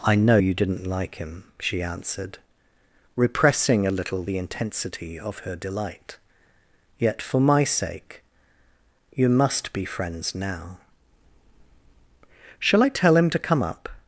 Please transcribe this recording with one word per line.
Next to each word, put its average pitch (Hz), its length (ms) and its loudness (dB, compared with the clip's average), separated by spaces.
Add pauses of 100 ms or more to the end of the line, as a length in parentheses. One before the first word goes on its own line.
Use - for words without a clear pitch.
"I 107 120 4
know 110 220 6
you 95 200 4
didn't 92 320 -2
like 92 280 -4
him," 85 300 -12 (140)
she - 240 -4
answered, 90 560 -8 (800)
repressing 123 680 2
a 95 60 2
little 92 340 -4
the 95 140 -4
intensity 90 840 -8
of 104 220 -10
her 90 160 -8
delight. 98 640 -8 (800)
"Yet, 110 240 0
for - 180 0
my 143 240 6
sake, - 580 -6 (920)
you 127 140 4
must 131 440 2
be 98 120 -4
friends 82 500 -8
now. 92 440 -8 (1800)
Shall 208 240 4
I 262 80 4
tell 175 280 4
him 170 140 4
to 165 80 -2
come 147 240 0
up?" - 260 -6 (200)